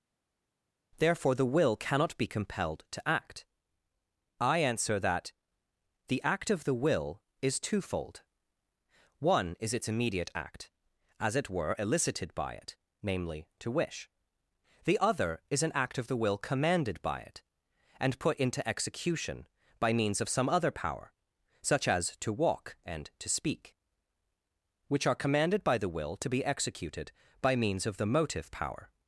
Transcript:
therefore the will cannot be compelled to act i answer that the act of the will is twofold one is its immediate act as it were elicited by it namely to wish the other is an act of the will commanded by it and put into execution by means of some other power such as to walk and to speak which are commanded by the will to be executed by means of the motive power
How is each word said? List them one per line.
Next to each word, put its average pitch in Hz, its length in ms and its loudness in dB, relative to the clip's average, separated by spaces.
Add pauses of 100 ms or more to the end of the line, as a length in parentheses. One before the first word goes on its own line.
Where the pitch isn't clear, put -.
(960)
therefore 156 360 4
the 127 120 4
will 127 300 4
cannot 143 420 0
be 113 80 2
compelled 92 640 -4
to - 160 -8
act - 380 -4 (920)
i 139 200 2
answer 113 400 2
that 92 340 0 (760)
the 127 160 0
act 185 280 0
of 180 140 0
the 135 100 2
will 110 480 0 (180)
is 135 180 0
twofold - 640 -4 (960)
one 123 400 2
is 110 140 -4
its 113 160 -2
immediate 107 460 0
act - 360 -10 (480)
as 110 160 0
it 135 140 -2
were 87 280 0
elicited 107 560 -2
by 65 220 -4
it - 200 -16 (280)
namely 87 460 -4 (100)
to - 100 -4
wish 135 400 -4 (760)
the 185 120 4
other 135 440 2 (100)
is 143 120 2
an 160 100 0
act 131 240 -2
of 123 100 -4
the 131 100 0
will 104 200 2
commanded 143 640 0
by 69 200 -2
it - 220 -20 (560)
and 131 200 0
put 160 180 2
into 131 300 0
execution 110 800 -4 (320)
by 113 140 4
means 110 280 2
of 113 80 -2
some 131 200 0
other 170 220 2
power 67 420 -6 (480)
such - 260 2
as 90 300 2
to - 160 -2
walk 127 500 0
and 80 260 -8 (100)
to - 100 -8
speak - 460 -4 (1120)
which 143 200 2
are 127 160 2
commanded 156 420 2
by 131 140 4
the 98 120 0
will 80 280 -4
to - 120 -4
be 127 140 0
executed - 680 -4 (300)
by 131 140 4
means 104 300 2
of 104 120 -2
the 104 100 0
motive 123 440 0
power - 400 -8 (160)